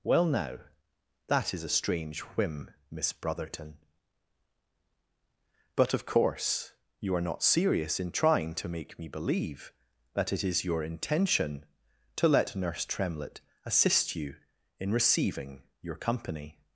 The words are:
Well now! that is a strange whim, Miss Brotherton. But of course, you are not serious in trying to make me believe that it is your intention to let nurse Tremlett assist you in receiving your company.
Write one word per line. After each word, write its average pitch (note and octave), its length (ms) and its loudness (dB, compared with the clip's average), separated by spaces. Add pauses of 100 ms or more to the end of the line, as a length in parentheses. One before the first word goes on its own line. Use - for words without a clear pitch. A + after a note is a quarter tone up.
Well C#3+ 220 4
now! E2 340 0 (680)
that C#3 260 2
is E2 100 -4
a D#2+ 60 -6
strange D#2+ 520 -2
whim, D#2 500 -2 (180)
Miss D#2+ 240 -4
Brotherton. D#2 640 -6 (2000)
But B2+ 180 4
of B2 120 -2
course, - 680 0 (260)
you F#2 160 0
are F2 60 2
not F2 220 -2
serious B2+ 560 2
in F2+ 120 -2
trying F2 440 2
to - 120 -6
make E2 320 -6
me E2 80 -8
believe E2 680 -4 (400)
that G2 200 0
it F#2+ 100 -2
is F#2 220 0
your E2 180 0
intention E2 840 0 (520)
to E3 100 4
let C#3+ 280 4
nurse F2+ 300 -2
Tremlett D#2+ 560 -4 (240)
assist - 500 2
you D2 200 -6 (440)
in G2 120 -2
receiving D#2 720 0 (180)
your E2 140 -4
company. D#2 680 -4 (140)